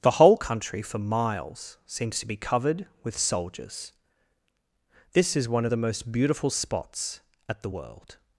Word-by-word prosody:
The 125 Hz, -, +7 dB
whole 165 Hz, -, +11 dB
country 115 Hz, -, -5 dB
for 110 Hz, +2 st, -7 dB
miles 110 Hz, -1 st, -3 dB
seems 115 Hz, -2 st, -3 dB
to -, -, -6 dB
be 110 Hz, -2 st, -5 dB
covered 140 Hz, -, -1 dB, 0.2 s
with 115 Hz, -4 st, -6 dB
soldiers. 90 Hz, -1 st, -2 dB, 1.2 s
This 180 Hz, -1 st, +4 dB
is 135 Hz, -4 st, +1 dB
one 120 Hz, 0 st, +1 dB
of 115 Hz, -, 0 dB
the 120 Hz, -, +2 dB
most 115 Hz, 0 st, -3 dB
beautiful 140 Hz, +3 st, +1 dB
spots -, -, -3 dB, 0.3 s
at -, -, -6 dB
the -, -, -6 dB
world. -, -, -12 dB
115 Hz, 155 wpm, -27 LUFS, 110-140 Hz, 1.2 s, whole